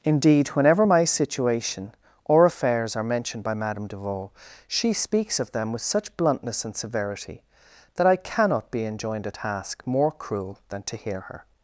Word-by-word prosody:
Indeed, 150 Hz, -1 st, +5 dB
whenever 155 Hz, +9 st, +5 dB
my 170 Hz, -4 st, +6 dB
situation 120 Hz, -, 0 dB, 0.3 s
or 160 Hz, +3 st, +7 dB
affairs 120 Hz, -9 st, 0 dB
are 110 Hz, -, -2 dB
mentioned 120 Hz, -2 st, -4 dB
by 110 Hz, -, -2 dB
Madame 105 Hz, -1 st, -5 dB
Duval, 100 Hz, -1 st, -8 dB, 0.3 s
she 230 Hz, -2 st, +1 dB
speaks 215 Hz, -5 st, 0 dB
of 120 Hz, -5 st, -4 dB
them 110 Hz, 0 st, -4 dB
with 120 Hz, -, -6 dB
such 210 Hz, -, -1 dB
bluntness 135 Hz, -, 0 dB
and 110 Hz, -2 st, -10 dB
severity, 105 Hz, -3 st, -6 dB, 0.6 s
that 180 Hz, +1 st, +5 dB
I 185 Hz, -, +7 dB
cannot 195 Hz, -, 0 dB
be 115 Hz, -3 st, -3 dB
enjoined 110 Hz, 0 st, -6 dB
a 105 Hz, -, -5 dB
task 100 Hz, -1 st, -7 dB
more 140 Hz, +5 st, +2 dB
cruel 100 Hz, -9 st, -8 dB
than 100 Hz, 0 st, -9 dB
to 115 Hz, -, -7 dB
hear 100 Hz, -3 st, -7 dB
her. 95 Hz, -, -15 dB
115 Hz, 170 wpm, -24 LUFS, 105-155 Hz, 0.6 s, or